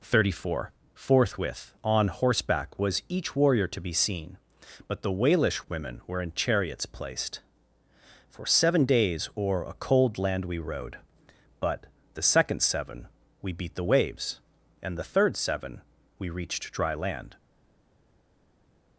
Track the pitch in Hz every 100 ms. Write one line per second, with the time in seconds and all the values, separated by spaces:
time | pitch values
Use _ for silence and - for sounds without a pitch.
0 | - 117 101 87 90 73 - _ _ -
1 | - 131 113 - 80 - - _ 110 110
2 | 101 - 127 120 - 80 71 - 98 92
3 | _ 180 - 143 143 120 92 - 87 82
4 | - 90 78 90 _ _ - - - 104
5 | 101 95 131 175 110 - - 82 71 58
6 | - 90 87 - - 107 90 64 - -
7 | 69 64 - - _ _ _ _ _ _
8 | - - _ - - - 165 170 131 123
9 | 98 80 - - 98 92 - - - 131
10 | 127 101 95 95 90 85 78 73 60 -
11 | _ _ - _ _ _ 87 - - _
12 | _ 80 - 165 160 - - 76 69 60
13 | 58 _ _ _ 98 85 87 - 87 131
14 | 80 55 - - _ _ _ _ - 82
15 | - 190 202 - - 76 67 58 _ _
16 | _ _ 92 85 82 - - - 82 76
17 | 95 69 55 - _ _ _ _ _ _
18 | _ _ _ _ _ _ _ _ _